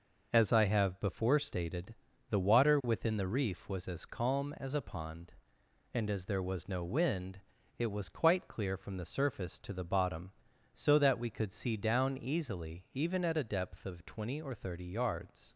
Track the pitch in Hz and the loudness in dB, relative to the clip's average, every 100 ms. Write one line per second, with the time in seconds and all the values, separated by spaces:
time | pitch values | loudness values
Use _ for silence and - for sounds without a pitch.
0 | _ _ _ 117 107 117 101 104 98 92 | _ _ _ 4 6 4 6 4 4 2
1 | 101 - 113 147 - 92 85 87 87 - | -2 0 2 2 0 -2 -2 -4 -6 -16
2 | _ _ _ 104 92 113 143 147 123 113 | _ _ _ 2 6 6 6 4 2 0
3 | 113 110 95 123 120 87 - 95 - 85 | 0 0 0 0 0 -2 -4 -4 -4 -6
4 | - - 120 139 143 - 135 143 - 90 | -8 -2 0 0 -4 -6 -4 -4 -4 -6
5 | 80 82 85 - _ _ _ _ _ 120 | -6 -8 -12 -18 _ _ _ _ _ -4
6 | 107 98 90 98 92 92 - 92 87 123 | -2 -2 -2 -2 0 -2 -2 -2 0 0
7 | 170 95 92 92 _ _ _ - 117 101 | 0 0 -6 -10 _ _ _ -4 -2 -2
8 | 98 - 160 185 - - 98 95 - 95 | -6 2 2 2 -4 -4 -2 -2 -4 -6
9 | 87 - 139 - 87 - - 92 87 95 | -4 0 -2 -2 -6 -6 -6 -6 0 2
10 | 90 85 92 - _ _ _ - - 147 | 2 -2 -10 -16 _ _ _ -2 4 6
11 | 139 113 120 - 107 - 127 110 107 120 | 4 2 -2 -2 -2 0 -2 0 2 2
12 | 135 135 120 165 135 90 80 85 - 127 | 0 -2 -2 -2 -2 -4 -4 -8 -8 -2
13 | 165 185 175 160 117 98 92 - 101 87 | 0 0 0 0 0 -2 -2 -6 -8 -8
14 | - - 110 147 156 120 95 87 90 98 | -10 -6 -4 -4 -6 -6 -4 -4 -4 -2
15 | 120 87 92 - - | 0 -2 -6 -12 -14